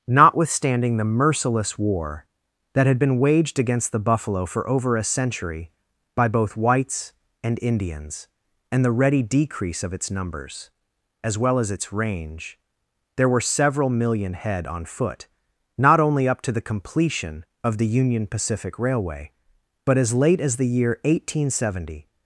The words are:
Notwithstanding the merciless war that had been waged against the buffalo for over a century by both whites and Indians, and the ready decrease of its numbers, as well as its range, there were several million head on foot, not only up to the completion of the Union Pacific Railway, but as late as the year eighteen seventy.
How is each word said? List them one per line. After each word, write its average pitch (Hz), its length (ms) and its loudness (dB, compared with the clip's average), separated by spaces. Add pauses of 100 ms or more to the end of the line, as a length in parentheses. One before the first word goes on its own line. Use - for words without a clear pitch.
Notwithstanding 127 880 4
the 107 80 0
merciless 117 720 0
war 82 480 -2 (480)
that 135 140 4
had 131 100 4
been 131 220 2
waged 147 400 2
against 120 320 0
the 117 80 -2
buffalo 104 460 0
for - 220 -4
over 123 300 0
a 110 60 -2
century 90 680 -4 (440)
by 120 120 2
both 110 300 0
whites 123 560 0 (300)
and 117 180 -2
Indians, 87 640 -4 (440)
and 131 120 2
the 123 80 2
ready 135 300 2
decrease 117 600 -2
of 90 100 -6
its - 160 -8
numbers, 87 640 -8 (520)
as 110 140 -4
well 127 220 2
as 110 100 -2
its 98 240 -8
range, 87 640 -6 (580)
there 131 140 2
were 123 120 4
several 143 480 0
million 117 440 0
head 90 320 -4
on 82 200 -8
foot, - 420 -6 (500)
not 147 220 6
only 147 280 2
up 127 140 -2
to - 100 -4
the 113 100 -2
completion 95 840 -4 (180)
of 113 140 0
the 113 100 0
Union 117 380 0
Pacific 101 540 -6
Railway, 98 520 -4 (540)
but 131 120 4
as 120 160 2
late 151 280 4
as 127 160 -2
the 131 100 0
year 120 360 0
eighteen 147 480 0
seventy. 85 560 -4 (180)